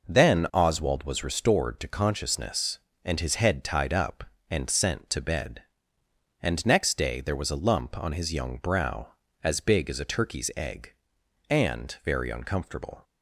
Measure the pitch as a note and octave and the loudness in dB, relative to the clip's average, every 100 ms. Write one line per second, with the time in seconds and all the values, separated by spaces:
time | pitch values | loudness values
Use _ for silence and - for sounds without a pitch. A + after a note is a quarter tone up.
0 | - F2 E3 F2 E2+ F#2 E2 D#2 C#2+ C#2 | 4 6 8 6 4 4 4 4 0 -2
1 | - C2 C2+ - - G2 A#1+ A#1 - - | -2 -6 -4 0 2 4 2 -6 -10 0
2 | G#2 G2+ - - - - - - _ _ | 0 0 -4 -4 -4 -4 -4 -6 _ _
3 | F2+ E2 D#2+ - A2+ C#2 - D2 C#2 F#2 | -4 -2 -2 2 2 2 -2 -2 0 0
4 | D2 - - _ _ D#2+ C2 - G2 C2+ | -2 -6 -18 _ _ -4 0 0 0 -2
5 | - - - D#2+ A#1 - _ _ _ _ | -4 -4 -2 -2 -4 -12 _ _ _ _
6 | _ _ _ _ F2 E2 A2+ F#3 - - | _ _ _ _ -2 0 4 2 2 0
7 | C#2 B1 C#2 C#2 D2 C#2+ G2+ F#2+ B1 - | -2 -2 -4 -2 -2 0 2 2 0 -6
8 | E2+ D#2 E2 D#2+ B1+ A#1+ F2+ F#2 C2+ G#1 | -6 -4 -4 -4 -4 -4 0 0 0 -4
9 | - _ _ _ D#2 D2+ - G2+ D2 C2 | -12 _ _ _ -2 0 2 2 2 -6
10 | D2 - A2+ B1+ - - D2 - - _ | -4 -2 -2 -4 -6 -6 -8 -8 -16 _
11 | _ _ _ _ _ D3+ F#2+ A#1 A#1 - | _ _ _ _ _ 2 2 -2 -8 -8
12 | - C2+ B1 A#1 - F#2+ - - - - | -2 -2 -2 -6 -4 -4 -4 -8 -10 -14
13 | _ _ | _ _